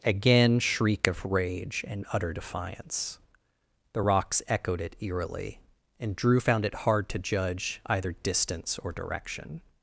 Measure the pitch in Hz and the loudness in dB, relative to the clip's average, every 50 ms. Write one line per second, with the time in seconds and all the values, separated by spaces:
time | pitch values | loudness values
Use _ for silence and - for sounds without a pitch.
0 | - 117 101 98 98 127 123 120 120 117 120 123 - - - - 117 107 107 - | 2 2 0 4 6 6 8 8 8 6 6 4 2 0 0 2 2 2 4 4
1 | - 95 87 - - 98 95 92 92 90 90 90 92 98 - - - - 110 101 | 2 2 2 -2 -4 0 0 0 0 0 -4 -6 -6 -6 -8 -8 -8 -6 -8 -8
2 | 101 - - 104 90 85 82 98 - - - 90 87 90 - - - 85 - - | -4 -2 -2 -2 -2 -2 -4 -6 -8 -6 -6 -6 -6 -6 -8 -12 -10 -8 -6 -6
3 | - - - - _ _ _ _ _ _ _ _ _ _ _ _ _ _ - 113 | -6 -6 -10 -14 _ _ _ _ _ _ _ _ _ _ _ _ _ _ -4 0
4 | 104 104 98 95 - - - - - - 117 104 - - 90 87 87 87 - - | 2 4 4 4 2 0 -4 -4 0 0 -2 0 0 -2 -2 -2 -4 -8 -6 -8
5 | - 98 90 90 87 - 87 - 98 107 - - - _ _ _ _ _ _ _ | -6 -4 -2 -2 -4 -4 -6 -6 -8 -8 -10 -14 -20 _ _ _ _ _ _ _
6 | 120 107 95 - - 120 123 123 - - 117 110 104 104 - - - 117 107 107 | -6 -6 -4 2 4 4 4 6 4 2 2 2 2 -2 -4 0 2 2 2 2
7 | 98 - - 101 87 - 107 95 92 92 92 95 - - - - _ - - 98 | 2 -2 -4 -6 -2 0 0 0 0 0 -2 -4 -6 -8 -8 -10 _ -2 -2 0
8 | 95 92 85 - - 98 90 - - - 90 82 - - - - - 87 82 87 | 0 -4 -6 -4 -4 -2 0 0 -2 -2 -4 -6 -6 -6 -8 -6 -6 -6 -6 -6
9 | 87 85 85 82 - - - - - 143 151 165 - _ _ _ | -6 -6 -6 -8 -6 -10 -10 -10 -10 -12 -12 -14 -14 _ _ _